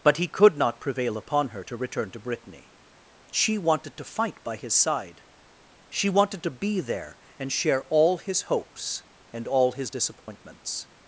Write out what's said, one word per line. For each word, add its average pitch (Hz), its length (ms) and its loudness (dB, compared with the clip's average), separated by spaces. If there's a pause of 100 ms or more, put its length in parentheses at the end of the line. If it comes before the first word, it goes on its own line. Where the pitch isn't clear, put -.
But 147 140 6
he 175 100 -2
could 196 300 6
not 131 240 0
prevail 123 360 -2
upon 143 320 0
her 101 140 -8
to 120 140 -10
return 117 340 -4
to 113 80 -12
Brittany. 104 540 -10 (580)
She - 280 0
wanted 156 380 0
to 143 80 -10
fight - 380 -4
by 113 140 -6
his 113 180 -6
side. 110 480 -2 (640)
She - 200 -2
wanted 196 340 2
to 165 80 -2
be 196 300 -2
there 95 360 -6 (200)
and 135 140 -6
share 135 380 0
all 160 300 4
his - 240 -4
hopes - 600 -4 (300)
and 117 140 -8
all 127 260 4
his 131 180 -6
disappointments. - 1000 -10 (180)